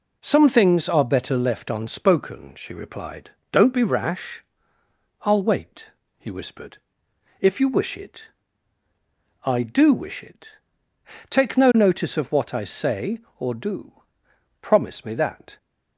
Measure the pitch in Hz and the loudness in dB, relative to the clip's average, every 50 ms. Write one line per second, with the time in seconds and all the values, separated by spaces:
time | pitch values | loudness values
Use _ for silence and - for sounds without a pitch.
0 | _ _ _ _ - - - 302 302 277 - 247 202 180 175 170 151 - 175 156 | _ _ _ _ -4 0 4 6 6 6 6 6 4 6 4 2 0 0 0 0
1 | 139 120 143 127 - - 135 123 123 127 110 - - - 117 107 110 117 - - | 2 2 0 -2 0 -2 -4 -2 0 -2 -2 -4 -6 -8 -8 -6 -6 -10 -12 0
2 | _ 196 180 147 - - - 69 69 69 67 - - - 90 90 90 - - 104 | _ 2 2 2 -2 -10 -16 -16 -18 -20 -20 -20 -16 -14 -12 -14 -12 -12 -12 -12
3 | 85 78 76 80 _ - _ _ _ _ - 147 208 254 254 254 240 170 131 107 | -12 -12 -12 -14 _ -20 _ _ _ _ 4 4 4 4 4 0 0 0 0 0
4 | 104 139 180 - - - - - _ _ _ _ _ _ _ _ _ _ _ _ | -2 -4 -6 -6 -12 -16 -16 -18 _ _ _ _ _ _ _ _ _ _ _ _
5 | _ _ _ _ - 208 208 208 190 220 190 104 82 _ _ - - - _ _ | _ _ _ _ 0 0 0 2 2 0 -2 -2 -4 _ _ -20 -20 -20 _ _
6 | _ _ _ _ _ 110 92 92 - - _ - 76 71 - _ _ _ _ _ | _ _ _ _ _ -10 -8 -8 -10 -12 _ -16 -18 -18 -18 _ _ _ _ _
7 | _ _ _ _ _ _ _ _ - 190 190 - 269 269 262 - - - - 78 | _ _ _ _ _ _ _ _ -2 -2 0 0 -2 0 0 -2 -2 -4 -10 -12
8 | 80 - _ - - _ _ _ _ _ _ _ _ _ _ _ _ _ _ _ | -16 -18 _ -20 -20 _ _ _ _ _ _ _ _ _ _ _ _ _ _ _
9 | _ _ _ _ _ _ _ _ - - 127 123 123 113 - 262 302 311 240 - | _ _ _ _ _ _ _ _ -4 -2 -2 -2 -4 -2 2 4 4 4 4 2
10 | 80 73 - - - - - _ - - _ _ _ _ _ _ _ _ _ _ | -4 -12 -14 -16 -16 -20 -20 _ -20 -20 _ _ _ _ _ _ _ _ _ _
11 | _ - - - - _ - 269 269 - - 262 269 254 240 226 214 190 180 - | _ -20 -20 -20 -16 _ 0 0 0 2 2 4 4 6 6 6 4 4 2 0
12 | 185 - - 165 139 - 151 143 131 - - 117 104 - - - - 143 113 98 | -4 -4 -4 -6 -4 -2 -2 -2 -2 -2 -6 -8 -6 -8 -8 -4 -2 -2 -2 -2
13 | 110 180 233 220 _ _ _ _ 127 127 117 117 120 202 202 - - - _ _ | -4 -6 -6 -8 _ _ _ _ -6 -6 -6 -4 -6 -6 -6 -6 -10 -16 _ _
14 | _ _ _ _ _ _ _ _ _ _ _ _ - - 220 196 123 82 - - | _ _ _ _ _ _ _ _ _ _ _ _ 0 2 2 2 2 -2 -10 -12
15 | _ 110 113 127 156 104 - _ - - - _ _ _ _ _ _ _ _ | _ -8 -4 -2 -4 -4 -4 _ -20 -20 -20 _ _ _ _ _ _ _ _